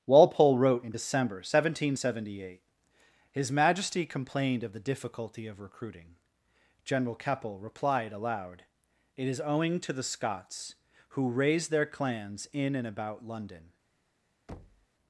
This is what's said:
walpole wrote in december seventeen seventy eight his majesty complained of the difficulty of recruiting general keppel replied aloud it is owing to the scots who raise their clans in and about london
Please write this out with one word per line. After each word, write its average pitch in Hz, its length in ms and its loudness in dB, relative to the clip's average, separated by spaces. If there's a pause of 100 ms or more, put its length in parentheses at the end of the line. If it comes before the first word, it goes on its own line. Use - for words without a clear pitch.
walpole 143 500 10
wrote 123 260 4
in 113 120 -10
december 113 520 -2
seventeen 151 540 0
seventy 110 380 -4
eight 95 320 -12 (640)
his 135 220 -4
majesty 175 540 2
complained 131 580 -2
of 104 80 -10
the 107 80 -12
difficulty 117 680 -6
of 104 140 -14
recruiting 90 560 -14 (680)
general 127 300 -2
keppel 110 460 -6
replied 113 520 -2
aloud 101 520 -6 (520)
it 131 120 -4
is 131 120 -2
owing 160 420 0
to - 100 -6
the 131 100 -4
scots - 720 -8 (360)
who 131 200 0
raise 147 380 2
their 151 180 2
clans 110 680 -6
in 139 220 -2
and 123 140 -2
about 107 360 -8
london 98 480 -12 (1400)